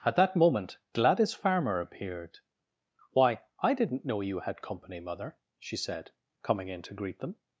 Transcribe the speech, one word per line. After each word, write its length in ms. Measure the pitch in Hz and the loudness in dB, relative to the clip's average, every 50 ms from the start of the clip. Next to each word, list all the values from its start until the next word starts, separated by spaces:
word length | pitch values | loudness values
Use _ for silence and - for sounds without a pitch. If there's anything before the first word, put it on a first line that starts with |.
| - | 0
At 120 | 120 117 | 2 4
that 200 | - 185 185 - | 4 2 4 6
moment 440 | 180 165 175 135 104 95 - - _ _ _ _ | 6 6 6 6 2 -2 -6 -12 _ _ _ _
Gladys 400 | 113 113 131 180 208 220 - - | 4 4 4 6 4 2 0 0
Farmer 460 | - - 190 185 180 156 110 95 87 | -2 0 0 0 2 0 0 0 -2
appeared. 600 | 87 - - - 98 95 90 87 85 82 - - _ _ _ _ _ _ _ _ _ _ _ _ _ _ | -2 -4 -8 -10 -8 -8 -6 -8 -10 -12 -16 -20 _ _ _ _ _ _ _ _ _ _ _ _ _ _
"Why, 300 | _ 131 131 123 113 - _ _ _ - | _ 4 4 4 2 -2 _ _ _ -2
I 160 | - - - | 0 0 2
didn't 280 | - 240 - 123 135 - | 0 0 -2 -2 -6 -4
know 180 | 139 113 101 | -4 -2 -2
you 180 | 98 98 95 90 | -2 -2 -4 -4
had 220 | - - 98 - | -4 -6 -8 -8
company, 380 | - - 101 87 - 95 92 85 | -8 -10 -10 -10 -10 -12 -12 -10
Mother," 380 | 87 87 87 90 101 135 - _ _ _ _ _ | -8 -8 -8 -8 -8 -12 -12 _ _ _ _ _
she 180 | - - 113 | -12 -10 -8
said, 340 | - - - - 82 - - _ _ _ _ _ _ | -6 -6 -6 -8 -8 -10 -14 _ _ _ _ _ _
coming 280 | - - 113 98 92 95 | -2 2 2 2 2 0
in 120 | 92 90 87 | -8 -10 -10
to 120 | - 101 | -12 -8
greet 240 | 98 101 95 95 _ | -6 -6 -6 -6 _
them. 160 | - 156 220 _ _ _ _ _ | -8 -10 -10 _ _ _ _ _